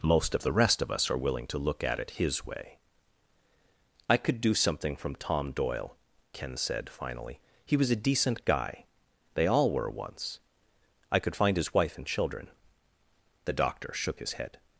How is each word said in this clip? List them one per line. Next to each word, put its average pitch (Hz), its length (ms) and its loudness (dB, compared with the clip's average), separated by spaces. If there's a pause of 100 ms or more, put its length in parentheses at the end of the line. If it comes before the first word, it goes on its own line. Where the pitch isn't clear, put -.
Most 80 320 4
of - 80 0
the 67 100 0
rest - 300 4
of 62 80 -2
us 53 220 0
are 65 60 0
willing 64 300 -2
to - 100 -6
look 71 260 -2
at 60 160 -2
it 58 120 -8
his - 340 -2
way." - 340 -12 (1300)
"I 120 80 8
could 120 240 0
do 113 120 4
something 78 420 0
from 69 200 -6
Tom 71 360 -2
Doyle," 60 460 -4 (360)
Ken 64 240 -10
said 58 320 -6
finally. 60 500 -10 (260)
"He 147 120 2
was 135 140 2
a 120 40 6
decent 127 480 0
guy. - 440 0 (480)
They 80 120 4
all 120 240 4
were, 60 180 0
once. - 500 -8 (720)
I 98 80 4
could - 160 -2
find 101 240 4
his 80 180 -2
wife 87 220 2
and 80 100 -10
children." - 420 -4 (960)
The 71 80 -2
doctor 67 400 -2
shook - 280 -6
his - 160 -10
head. - 240 -8 (220)